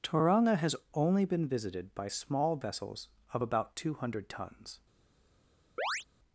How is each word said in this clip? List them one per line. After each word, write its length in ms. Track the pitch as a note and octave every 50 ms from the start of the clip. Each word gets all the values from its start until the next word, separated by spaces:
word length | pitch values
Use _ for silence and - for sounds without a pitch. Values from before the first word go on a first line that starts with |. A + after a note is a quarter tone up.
| -
Tauranga 540 | - - D#3+ D#3+ E3+ F#3+ A3+ A#3 A3+ A3
has 180 | D#3 D#3+ D#3+ - - _ _ -
only 300 | D#3 D3 E3+ F#3+ G3+ G3
been 220 | F#3 F#3 E3+ D#3+
visited 460 | C3+ C3 A#2 A2 F#2+ F2+ F#2 F2+ G2 _
by 160 | - G2+
small 480 | G2+ - - - - C#3+ C3+ D3 E3 E3
vessels 540 | C#3 - G#2 - - G2+ G2+ G#2 - - _ _ _ _ _ -
of 100 | A#2+
about 320 | A#2+ A2+ A#2+ A2+ A2 - _
two 200 | - - D#3+ D3
hundred 340 | - C3 A#2+ A2+ G#2+ G2+ _
tons. 520 | - - F#2+ - - - - - - - _ _ _ _ _ _ _ _ _ _ _ _ _ _ _ _ _ _ _ - - A5+ - - - _ _ _ _ _